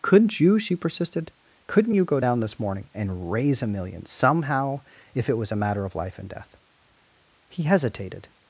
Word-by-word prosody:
'Couldn't 210 +2 +6
you,' 185 +7 +7
she 210 -4 0
persisted, 165 -1 -4 0.4
'couldn't 215 +2 +3
you 190 -2 +4
go 145 -5 +1
down 120 -2 +2
this 110 0 -4
morning 100 -2 -5
and 95 -4 -6
raise 130 +3 +1
a - - -2
million, 95 -3 -7
somehow, 140 -3 +1 0.3
if 125 -3 -2
it - - +1
was 110 -3 -3
a 110 - -3
matter 105 -1 -1
of 95 - -10
life 90 +3 -6
and 95 -2 -12
death?' - - -16 0.9
He 175 - -6
hesitated. 125 - 0
125 Hz, 185 wpm, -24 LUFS, 105-170 Hz, 0.9 s, you